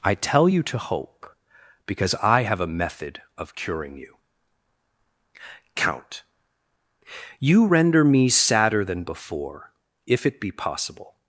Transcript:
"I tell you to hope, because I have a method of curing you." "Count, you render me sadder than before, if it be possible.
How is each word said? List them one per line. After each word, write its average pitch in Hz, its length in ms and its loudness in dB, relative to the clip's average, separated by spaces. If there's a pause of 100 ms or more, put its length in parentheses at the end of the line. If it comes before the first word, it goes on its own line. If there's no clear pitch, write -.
"I 101 120 2
tell 156 340 2
you 180 180 2
to - 140 -6
hope, - 500 -8 (580)
because 95 280 -2
I 117 280 2
have 92 180 -4
a 87 80 -2
method 82 520 -6 (160)
of - 200 -14
curing 76 400 -8
you." 65 200 -20 (1600)
"Count, - 480 -4 (1160)
you 196 260 6
render 165 400 4
me 135 240 6
sadder 110 560 2
than 90 200 -6
before, 76 680 -10 (320)
if 127 220 0
it - 140 -4
be 98 100 -6
possible. - 640 -10 (140)